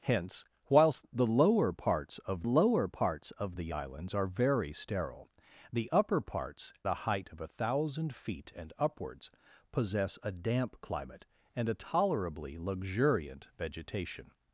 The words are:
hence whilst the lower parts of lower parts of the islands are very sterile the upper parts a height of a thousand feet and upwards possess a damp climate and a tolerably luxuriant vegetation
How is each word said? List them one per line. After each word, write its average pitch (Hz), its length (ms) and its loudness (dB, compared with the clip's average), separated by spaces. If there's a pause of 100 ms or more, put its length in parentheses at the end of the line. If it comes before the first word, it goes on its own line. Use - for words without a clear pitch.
hence 95 420 0 (260)
whilst 151 440 8
the 120 140 4
lower 143 440 6
parts 85 480 -2
of 90 260 -4
lower 147 420 4
parts 85 460 -2
of 92 240 -6
the 82 180 -4
islands 73 420 -6
are 98 140 0
very 113 460 0
sterile - 560 -6 (440)
the 117 180 0
upper 185 300 2
parts - 520 -6 (120)
a 92 200 -2
height 101 260 -2
of 82 80 -16
a 80 80 -4
thousand 143 680 -2
feet - 400 -8
and 78 220 -12
upwards 71 520 -4 (420)
possess 101 520 0
a 104 80 -4
damp 110 500 -2
climate 69 440 -8 (280)
and 117 140 -2
a 113 60 0
tolerably 87 840 0
luxuriant 92 920 0 (100)
vegetation 85 760 -6 (220)